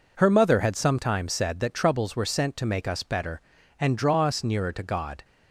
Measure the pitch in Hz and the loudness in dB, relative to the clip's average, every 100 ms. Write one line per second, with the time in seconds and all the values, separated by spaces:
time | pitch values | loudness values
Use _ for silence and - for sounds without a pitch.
0 | _ - 196 208 208 110 110 98 143 135 | _ 2 4 6 6 4 4 0 0 0
1 | 131 101 90 - 90 85 120 - 170 127 | 0 -2 -4 -2 -2 -2 -6 0 0 0
2 | 107 - 101 - 143 - 117 98 95 87 | -4 -4 -4 -2 -2 -2 -2 -2 -4 -8
3 | - 95 85 82 _ _ _ _ 139 120 | -4 -4 -4 -10 _ _ _ _ -2 0
4 | 143 160 151 - 120 107 92 - 92 92 | 2 2 2 0 -2 0 -2 -6 -6 -6
5 | 76 71 _ _ _ | -6 -12 _ _ _